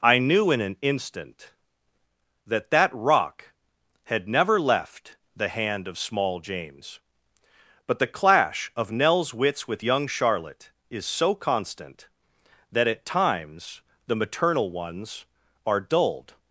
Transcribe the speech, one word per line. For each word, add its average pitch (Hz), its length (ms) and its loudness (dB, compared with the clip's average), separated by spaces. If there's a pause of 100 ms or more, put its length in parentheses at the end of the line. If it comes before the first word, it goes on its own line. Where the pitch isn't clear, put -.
I 123 140 8
knew 170 320 2
in 127 120 2
an 95 200 -4
instant 123 680 -6 (960)
that 107 240 -2
that 165 200 6
rock 117 600 2 (540)
had 101 220 -4
never 180 320 2
left 117 580 -2 (200)
the 107 100 -4
hand 104 400 -6
of 87 120 -12
small 98 400 -4
James, 80 600 -12 (840)
but 123 140 -4
the 127 80 2
clash 165 680 2
of 107 160 -4
Nell's 151 400 2
wits 135 360 -2
with 110 180 -6
young 135 240 0
Charlotte 98 640 -2 (180)
is 113 160 -10
so 190 300 0
constant 101 720 -4 (640)
that 120 160 2
at 113 180 -2
times 90 760 -2 (260)
the 117 80 0
maternal 110 560 0
ones 87 540 -10 (400)
are 104 160 2
dulled. 95 540 0 (160)